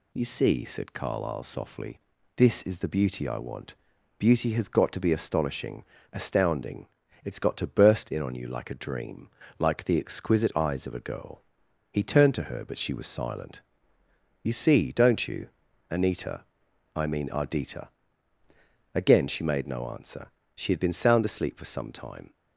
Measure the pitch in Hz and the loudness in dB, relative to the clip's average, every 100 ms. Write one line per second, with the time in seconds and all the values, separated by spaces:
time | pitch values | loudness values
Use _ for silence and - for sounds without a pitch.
0 | _ - 120 - 127 67 57 - - - | _ -4 -2 2 2 2 -2 -8 -8 -8
1 | 64 55 53 52 - - 52 - 53 - | -6 -6 -6 -8 -6 -8 -8 -10 -12 -12
2 | _ _ _ - 123 - - 92 85 98 | _ _ _ 4 4 4 -4 -4 -2 2
3 | 98 - 67 55 60 52 - - _ _ | 0 0 -4 -6 -6 -10 -14 -20 _ _
4 | _ _ 107 120 120 110 104 107 92 95 | _ _ 4 4 2 -2 2 2 2 0
5 | 90 78 - 87 71 - 53 52 - - | 0 0 0 0 0 -4 -10 -12 -18 -20
6 | _ 104 - 98 90 76 55 50 50 _ | _ -6 0 2 2 0 -4 -12 -16 _
7 | _ _ 101 - 98 - 80 - 104 107 | _ _ -10 -2 -2 -2 -2 6 6 6
8 | - 78 69 62 60 62 - 65 - 65 | -2 -4 -4 -6 -8 -8 -10 -10 -6 -6
9 | 55 50 - _ - - 80 78 - 82 | -8 -12 -18 _ -20 -2 0 0 0 0
10 | - - - 110 113 80 78 69 65 58 | 0 -8 2 2 2 0 -2 -4 -8 -10
11 | - 52 - - _ _ _ _ _ 104 | -8 -10 -10 -18 _ _ _ _ _ -2
12 | 104 147 143 127 73 58 52 - - 62 | 2 6 6 2 -6 -8 -8 -6 -4 -4
13 | 58 - 60 50 50 - _ _ _ _ | -6 -4 -4 -6 -12 -18 _ _ _ _
14 | _ _ _ _ 113 120 - 139 67 - | _ _ _ _ -4 2 6 6 4 4
15 | 123 110 - 50 - _ _ _ _ 87 | 4 4 -2 -6 -10 _ _ _ _ 0
16 | 92 90 - 50 _ _ _ _ _ 82 | 0 0 -8 -10 _ _ _ _ _ -4
17 | 76 76 71 71 73 78 69 - - _ | -2 -2 -4 -4 -2 -4 -4 -10 -12 _
18 | _ _ _ _ _ _ _ _ _ 92 | _ _ _ _ _ _ _ _ _ 0
19 | 92 110 69 - 80 71 67 62 60 55 | 6 6 6 -2 -2 -2 -2 -6 -6 -10
20 | - - - _ _ - - 87 90 87 | -12 -14 -14 _ _ -10 -2 0 0 2
21 | 120 120 107 - 71 - - - 55 - | 4 4 4 -2 -4 -6 -8 -8 -8 -12
22 | 55 50 50 _ _ | -12 -14 -18 _ _